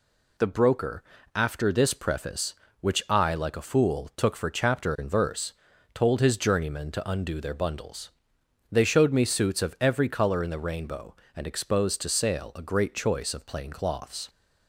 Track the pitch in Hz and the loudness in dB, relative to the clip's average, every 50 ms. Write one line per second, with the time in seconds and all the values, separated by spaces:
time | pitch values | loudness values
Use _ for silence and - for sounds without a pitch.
0 | _ _ _ _ _ _ _ _ 113 98 87 110 120 123 131 - - 67 - - | _ _ _ _ _ _ _ _ -2 -2 4 4 4 4 4 2 -2 -8 -8 -12
1 | _ _ - - - _ _ 104 117 120 - - 117 104 87 113 135 - - _ | _ _ -20 -20 -20 _ _ 0 0 0 0 0 0 2 4 4 2 2 0 _
2 | - - 71 67 - - - - - - - _ _ _ _ _ - 98 - - | -2 -2 -2 -2 -6 -8 -6 -6 -8 -8 -8 _ _ _ _ _ -2 0 0 0
3 | - - - 104 90 80 82 80 78 78 - 80 - - - 135 123 92 73 69 | 0 2 4 4 4 4 2 0 -2 -4 -6 -8 -10 0 2 4 4 4 2 -2
4 | 69 - _ - - 110 - - - 82 - - - 123 127 - - 85 76 73 | -6 -10 _ 0 0 0 0 0 -6 -4 -2 0 0 0 0 0 -2 -4 -2 -2
5 | 71 69 80 87 - 64 - - - - - _ _ _ _ _ _ _ _ - | -4 0 2 2 2 0 -2 -8 -10 -10 -12 _ _ _ _ _ _ _ _ 2
6 | 120 117 127 110 131 131 120 - - 110 98 87 80 76 73 73 76 76 - - | 2 2 4 4 4 2 2 2 2 2 2 2 0 -2 -6 -6 -8 -6 -6 -6
7 | - 95 95 95 92 82 80 78 71 73 71 71 90 82 78 73 - - - - | -4 -2 -4 -2 -2 -4 -4 -4 -6 -6 -4 -2 -2 -2 -2 -6 -12 -14 -14 -16
8 | - - _ _ _ _ _ _ _ _ _ _ _ _ 101 113 113 - - 156 | -16 -16 _ _ _ _ _ _ _ _ _ _ _ _ 2 2 2 6 6 6
9 | 156 143 135 131 123 - - - 110 98 95 - 92 82 - _ 127 135 123 - | 6 6 6 2 2 2 2 0 0 0 2 0 -2 -4 -2 _ 0 0 2 2
10 | 139 123 - - 110 101 95 90 85 85 80 78 78 85 82 82 80 71 71 67 | 0 -2 2 0 2 2 2 0 -2 -2 -4 -4 -4 -4 -4 -6 -6 -8 -8 -10
11 | - - _ _ _ _ _ 82 71 78 - - - _ 104 101 101 98 - - | -10 -16 _ _ _ _ _ -10 -8 -8 -6 -8 -2 _ 2 2 2 0 -2 -4
12 | - - - - - 110 90 67 - - - - 82 - 95 101 101 - _ - | -4 -4 -2 0 0 0 0 -2 -6 -10 -12 -14 -8 -2 2 2 2 0 _ -2
13 | - 113 87 67 - - - 73 - - - 78 67 69 73 - 95 90 76 - | 0 0 0 0 -4 -6 -8 -8 -10 -10 -10 -10 -8 -10 -8 -4 -2 -2 -2 -4
14 | - - - - - - _ _ _ _ _ _ _ | -8 -12 -12 -12 -12 -14 _ _ _ _ _ _ _